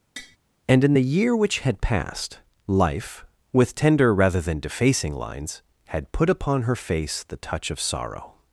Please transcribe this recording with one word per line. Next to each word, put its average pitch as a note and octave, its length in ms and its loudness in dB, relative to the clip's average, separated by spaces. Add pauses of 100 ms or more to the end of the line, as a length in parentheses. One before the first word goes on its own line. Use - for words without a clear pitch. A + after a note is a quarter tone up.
(680)
And C3 160 6
in C#3+ 120 4
the C3+ 80 6
year G3 340 2
which G#3 240 0
had - 220 -2
passed, - 580 -4 (280)
life, F#2 580 0 (260)
with B2 240 2
tender C#3 380 4
rather F#2 280 2
than D#2 180 -2
defacing D#2 560 -2
lines, A#2 460 -10 (240)
had - 260 -8
put E3 180 0
upon C#3 340 -2
her A#2+ 120 0
face - 480 -4
the - 140 -16
touch - 320 -8
of C#2+ 100 -8
sorrow. - 540 -8 (200)